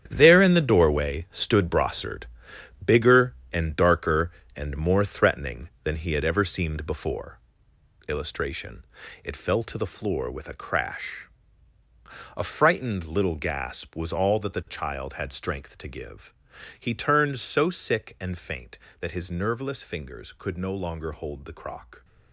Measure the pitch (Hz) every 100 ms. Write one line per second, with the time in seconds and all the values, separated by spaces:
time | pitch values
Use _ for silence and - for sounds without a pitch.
0 | - - 156 180 196 175 135 95 80 71
1 | 73 71 - - - 104 85 82 64 -
2 | 55 50 - - - - - - - 117
3 | 117 127 123 - - 87 82 76 87 85
4 | - 78 85 - - - 73 71 82 95
5 | 101 - 98 - 69 58 - _ 78 78
6 | 82 73 78 87 101 - 82 78 76 -
7 | - - 67 - _ _ _ _ _ _
8 | - 73 76 - 73 - - 55 - -
9 | - - - - - 104 113 104 104 -
10 | 107 78 64 67 - - - 85 57 -
11 | - - - _ _ _ _ _ _ _
12 | - - - - 87 - 156 180 127 98
13 | 80 85 95 76 85 71 64 - - 76
14 | 82 82 98 107 98 92 - - 76 69
15 | 69 - 71 - - 71 - - 71 65
16 | 57 53 - _ _ - - - - 113
17 | - 147 147 135 - - 160 175 - 113
18 | - - 92 90 - 64 62 - - _
19 | 87 90 85 87 104 117 135 135 - 80
20 | 65 58 - - 98 90 95 98 87 82
21 | 78 78 78 71 69 - - - - -
22 | _ _ _